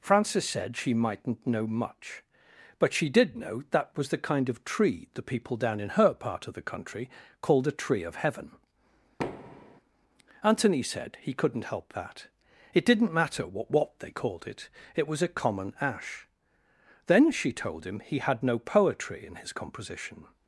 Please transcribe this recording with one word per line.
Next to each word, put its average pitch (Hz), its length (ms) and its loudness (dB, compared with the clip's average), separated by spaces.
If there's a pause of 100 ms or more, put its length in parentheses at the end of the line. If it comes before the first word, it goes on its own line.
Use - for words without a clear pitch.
Frances 202 480 2
said 101 260 -6
she 127 200 0
mightn't 113 500 -2
know 110 220 0
much, - 560 -6 (560)
but 151 120 4
she - 160 0
did 156 300 4
know 110 320 -8
that - 260 0
was 143 140 -2
the 151 100 0
kind 139 300 0
of 120 160 -6
tree 131 480 0
the - 100 -8
people 123 360 -6
down 107 240 -2
in 101 80 -6
her 202 240 6
part - 340 -8
of - 60 -12
the - 80 -12
country 101 480 -10 (320)
called 139 260 4
a 143 40 0
tree 107 300 -2
of 85 140 -8
Heaven. - 400 -4 (1900)
Anthony 208 400 4
said - 400 -8
he 127 120 -6
couldn't 117 320 0
help - 280 -8
that. - 340 -10 (460)
It 170 100 4
didn't 220 300 4
matter 156 320 0
what 95 240 -10
what - 300 0
they - 120 -12
called 98 360 -6
it. - 200 -14 (280)
It 151 120 -2
was 156 140 -2
a 170 80 0
common 98 500 -4
ash. - 480 -6 (800)
Then 254 240 8
she 139 220 -2
told 82 340 -8
him 101 140 -6
he - 180 -4
had 127 260 0
no 123 160 2
poetry - 680 2
in 85 120 -16
his - 160 -14
composition. - 760 -12 (220)